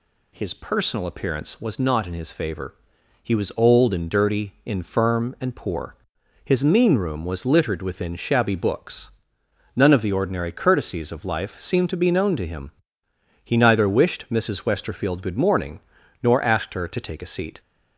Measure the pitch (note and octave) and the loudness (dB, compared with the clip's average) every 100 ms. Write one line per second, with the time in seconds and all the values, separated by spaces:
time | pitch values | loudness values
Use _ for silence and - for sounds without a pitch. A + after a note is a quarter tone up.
0 | _ _ _ - G2+ - - A3 - A2+ | _ _ _ -8 -8 -8 -4 -4 -2 -4
1 | F2+ - F#2 D2+ - - A2 G#2 C3 A#2+ | -6 -4 -4 -4 -6 -8 -8 -2 0 0
2 | F#2 E2+ D#2+ - D#2+ D#2 C#2 _ _ _ | -2 -8 -8 -6 -6 -6 -10 _ _ _
3 | _ _ - A2+ G2 - A#2 A#2+ B2 F2+ | _ _ -2 -2 -2 2 6 6 6 2
4 | E2+ G2+ G#2 G#2 G2+ _ - G2 E2+ - | 0 2 2 0 -6 _ -6 -6 -2 0
5 | A#2 A#2 A#2+ - B2+ - G#2 E2 B1+ - | 2 2 -2 -6 -8 -6 -6 -4 -8 -16
6 | _ _ _ _ - C3 C#3+ G#3+ B3 B2 | _ _ _ _ 0 2 4 4 4 4
7 | F2 D2+ E2+ F#2 B2+ D#3+ B2 F2 F#2+ - | 0 -4 -4 -4 2 2 2 -4 -4 -6
8 | F2 E2+ - C3+ A2 F#2 A2 - - - | -6 -6 -2 0 0 -2 -2 -4 -10 -18
9 | - _ _ _ _ _ _ - C#3+ C#3 | -18 _ _ _ _ _ _ 2 6 6
10 | G#2+ F#2+ F#2+ F2+ F2 - F#3 F3 - E2+ | 2 -2 -2 -2 -4 -2 0 2 0 -6
11 | D#2 D#2 F#2 E2 G2 - - F3+ F3+ F3 | -8 -8 -6 -6 -6 -8 -2 0 0 0
12 | F3 F3+ G3+ C#3+ E2 D#2+ C#2 _ _ _ | 0 2 0 -2 -4 -8 -10 _ _ _
13 | _ _ _ _ - A#2 A#2 A2 G#2 G#2 | _ _ _ _ -2 4 6 6 4 4
14 | F3+ - - A2+ - G2 - G2+ - G2+ | 2 0 -4 -4 -2 -4 -2 -2 -4 -6
15 | F#2+ F2+ F#2+ F#2 F3+ D#3 C#2+ D#2+ _ _ | -4 -4 -4 0 0 0 -2 -12 _ _
16 | _ _ A#2+ B2 - A2 - F#2 F2 - | _ _ 2 4 4 0 0 -6 -6 -6
17 | - D#2+ F2+ - D#2+ - _ _ _ | -8 -10 -10 -8 -8 -12 _ _ _